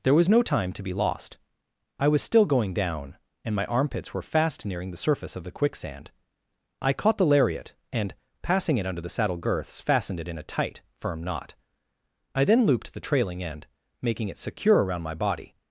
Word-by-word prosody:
There 135 +2 +5
was 170 +3 +6
no 230 +3 +7
time 95 - 0
to 100 - -7
be 95 -2 -4
lost. 100 +3 -2 0.6
I 140 - +3
was 150 0 +5
still 225 -2 +6
going 125 - +1
down; 80 -8 -3 0.3
and 110 - -2
my 100 0 0
armpits 130 +4 -2
were - - -3
fast 160 -5 +1
nearing 90 -2 -5
the 85 - -4
surface 150 -2 0
of 90 - -8
the 90 - -9
quicksand. 145 +8 -3 0.7
I 135 - +3
caught 215 +8 +1
the 185 - +5
lariat, 145 -3 +2 0.2
and, 105 -5 -2 0.3
passing 175 -7 +2
it 95 - -3
under 85 -2 -4
the 85 +3 -1
saddle 105 -7 +1
girths, 85 - -3
fastened 90 - +1
it 85 - -7
in 85 -2 -7
a - - -13
tight, - - -3 0.2
firm 80 0 -5
knot. 90 -2 -6 0.8
I 135 0 +3
then 230 - +6
looped 125 - +1
the - - -7
trailing 90 0 -1
end, 75 -3 -8 0.3
making 115 -3 -2
it - - -4
secure 215 0 +4
around 90 -3 -3
my 80 0 -5
body. 80 - -3
105 Hz, 205 wpm, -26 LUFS, 90-145 Hz, 0.8 s, no